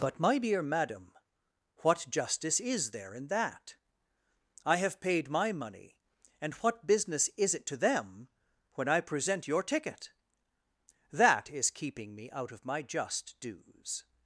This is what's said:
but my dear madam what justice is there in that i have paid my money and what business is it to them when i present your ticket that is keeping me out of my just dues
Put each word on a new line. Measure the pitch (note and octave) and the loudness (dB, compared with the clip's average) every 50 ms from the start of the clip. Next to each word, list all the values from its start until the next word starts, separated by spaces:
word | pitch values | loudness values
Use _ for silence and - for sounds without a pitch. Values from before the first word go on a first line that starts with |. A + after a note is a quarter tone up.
but | C#3+ C3+ - - | -2 -4 -2 2
my | D#3+ G3 C4+ C#4+ | 2 4 4 2
dear | A#3+ A3+ G#3 F#3+ D#3 | 2 2 0 0 0
madam | C#3 D#3 E3 D#3 B2 A2 F#2+ F2+ F2 _ - _ _ _ _ _ _ _ _ _ _ _ - - | 0 0 0 0 -2 -4 -12 -14 -20 _ -20 _ _ _ _ _ _ _ _ _ _ _ 2 4
what | D#3+ E3+ E3+ - B2+ | 4 4 4 0 -4
justice | - D3+ C3 - - - - D#3+ D#3+ - | -2 -2 0 0 -2 -2 0 0 0 0
is | A3+ B3 C4 G#3 C#3 A2+ | 2 0 0 0 -2 -4
there | G#2+ A2 G2 F#2+ G2+ | -6 -10 -10 -10 -10
in | B2 C#3 | -10 -4
that | C#3+ F#3+ A3 A3+ E3+ - - _ - - _ _ _ _ _ _ _ _ _ _ _ _ _ _ _ _ - - | -2 0 0 0 0 -2 -10 _ -20 -20 _ _ _ _ _ _ _ _ _ _ _ _ _ _ _ _ -6 2
i | D3+ E3 | 2 2
have | F3+ F#3+ F#3+ - _ | 2 2 -2 -2 _
paid | - F#3 F3+ E3 C#3 C3 | 0 2 2 2 0 0
my | D3 D#3+ G3+ A3+ | 0 0 0 0
money | G3+ D#3 B2 G#2+ F#2+ F#2+ F#2+ F#2+ _ _ _ _ _ _ - _ _ _ | -2 -4 -6 -8 -10 -14 -18 -20 _ _ _ _ _ _ -20 _ _ _
and | D3+ D#3 D#3 | -8 -8 -6
what | - - A#3 A3+ - - | 0 0 0 0 0 2
business | D3+ G#3 G#3+ G#3 - D#3 C#3 - - _ | 4 4 4 4 -2 0 0 0 0 _
is | - G3 F#3+ F3+ | 0 2 2 2
it | - - | -2 -4
to | - C#3+ | -8 -2
them | A#2+ E3+ A#3 C#4 E3+ A2 F#2+ F#2 G2+ B2 _ _ _ _ _ _ _ _ _ _ | 2 2 4 4 2 -2 -4 -14 -18 -20 _ _ _ _ _ _ _ _ _ _
when | - C3 | -2 2
i | C#3 D#3 F3 | 4 4 2
present | E3+ - D#3 C#3+ C3 F3+ G3 F3+ - | 2 0 -2 -2 0 0 -2 -2 -2
your | - D3+ F3+ | 0 0 0
ticket | F#3+ - C#4 D#4 - - - - - - _ _ _ _ _ _ _ _ _ _ _ _ _ _ _ - - _ _ _ | 0 0 -2 -2 -2 -4 -10 -10 -18 -20 _ _ _ _ _ _ _ _ _ _ _ _ _ _ _ -20 -20 _ _ _
that | - D3 A3+ A#3 D3 G#2 - - | 4 6 8 8 8 6 0 -8
is | D3 C#3+ A#2+ - | -6 -2 -2 -2
keeping | _ - D#3 C#3+ - - G#2+ G#2 G#2 | _ -2 -8 -6 -6 -8 -10 -10 -12
me | G#2+ A2 B2+ | -14 -14 -10
out | - C#3 B2+ A2+ | -6 -8 -6 -8
of | A#2+ G2+ - | -10 -12 -8
my | B2+ C#3 D#3 | -6 -6 -6
just | C#3+ - - D#3 A#2+ - - - - - - _ | -6 -4 -4 -4 -4 -2 -4 -6 -6 -10 -16 _
dues | - A#2+ G2 E2 - - - - _ - - - - _ _ _ _ | -10 -10 -10 -10 -18 -20 -20 -16 _ -10 -10 -10 -10 _ _ _ _